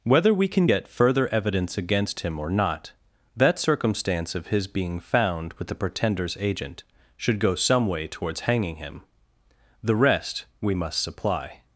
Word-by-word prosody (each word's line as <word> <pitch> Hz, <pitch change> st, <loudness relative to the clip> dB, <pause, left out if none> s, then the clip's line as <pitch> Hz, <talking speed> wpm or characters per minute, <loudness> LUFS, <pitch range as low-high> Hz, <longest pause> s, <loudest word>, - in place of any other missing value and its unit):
Whether 160 Hz, -, +6 dB
we 195 Hz, -1 st, +2 dB
can 190 Hz, -2 st, +3 dB
get 175 Hz, -, +3 dB
further 130 Hz, +2 st, +3 dB
evidence 100 Hz, -4 st, -1 dB
against 100 Hz, +2 st, -1 dB
him 80 Hz, -3 st, -5 dB
or 75 Hz, +3 st, -5 dB
not, 100 Hz, +1 st, -1 dB, 0.4 s
that 135 Hz, +9 st, +4 dB
circumstance 105 Hz, -, 0 dB
of 90 Hz, -2 st, -7 dB
his 100 Hz, -3 st, 0 dB
being 90 Hz, -3 st, -4 dB
found 90 Hz, -10 st, 0 dB
with -, -, -9 dB
the -, -, -4 dB
Pretender's 90 Hz, -6 st, -2 dB
agent 100 Hz, -9 st, -4 dB, 0.3 s
should 110 Hz, -, 0 dB
go 95 Hz, -, +2 dB
some 125 Hz, +3 st, +4 dB
way 80 Hz, -4 st, -3 dB
towards -, -, -6 dB
hanging 105 Hz, -9 st, 0 dB
him. 70 Hz, -2 st, -12 dB, 0.8 s
The 115 Hz, 0 st, +2 dB
rest 140 Hz, +6 st, +2 dB, 0.2 s
we 100 Hz, -2 st, 0 dB
must 85 Hz, -3 st, -2 dB
supply." -, -, -4 dB
100 Hz, 165 wpm, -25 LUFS, 90-120 Hz, 0.8 s, Whether